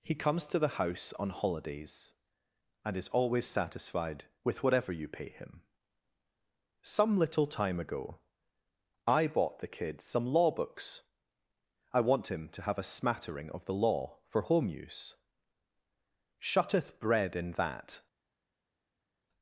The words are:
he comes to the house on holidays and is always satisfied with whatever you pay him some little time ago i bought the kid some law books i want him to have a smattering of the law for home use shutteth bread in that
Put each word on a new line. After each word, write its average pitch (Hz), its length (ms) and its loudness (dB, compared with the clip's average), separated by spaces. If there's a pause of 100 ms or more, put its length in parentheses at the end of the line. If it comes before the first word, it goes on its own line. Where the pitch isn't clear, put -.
he 160 120 0
comes 151 320 2
to - 100 0
the 151 220 0
house 87 340 0
on 101 160 -2
holidays 78 840 -4 (680)
and 104 140 -2
is 92 120 -2
always 123 360 2
satisfied 82 800 0 (180)
with 117 200 0
whatever 127 280 2
you 78 160 -6
pay - 220 -10
him - 320 -16 (1200)
some 214 380 4
little 156 260 4
time 98 340 0
ago 73 380 -6 (880)
i 147 220 6
bought 92 320 2
the 87 80 -6
kid 78 340 -6
some 120 240 0
law 160 240 4
books - 520 -4 (920)
i 123 80 4
want 117 300 2
him 80 180 -6
to - 140 -12
have 104 160 -2
a 95 100 0
smattering 82 600 -2
of 95 140 -10
the 95 100 -2
law 98 500 0
for - 160 0
home 160 280 2
use - 480 -8 (1200)
shutteth - 600 0
bread 110 360 2
in 87 160 -2
that 80 500 -4 (1400)